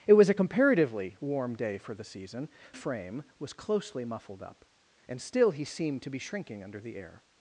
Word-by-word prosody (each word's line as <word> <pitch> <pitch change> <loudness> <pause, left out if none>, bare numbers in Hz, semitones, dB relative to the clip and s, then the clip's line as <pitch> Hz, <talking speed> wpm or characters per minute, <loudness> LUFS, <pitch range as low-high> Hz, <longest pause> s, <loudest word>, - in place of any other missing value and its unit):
It 210 - +12
was 210 -1 +10
a 200 - +5
comparatively 175 - +3
warm 135 -4 -3
day 100 -2 -4
for 105 - -12
the 110 - -13
season, 105 +9 -11 0.3
frame 90 +12 -7 0.2
was 145 -3 -10
closely 200 - -4
muffled 110 -4 -11
up, - - -17 0.4
and 125 0 -9
still 240 -5 +4
he 150 0 -7
seemed 145 -3 -5
to 145 - -10
be 135 - -6
shrinking 130 - -9
under 105 +2 -13
the 115 0 -13
air. 100 - -15
130 Hz, 195 wpm, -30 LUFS, -, 0.4 s, It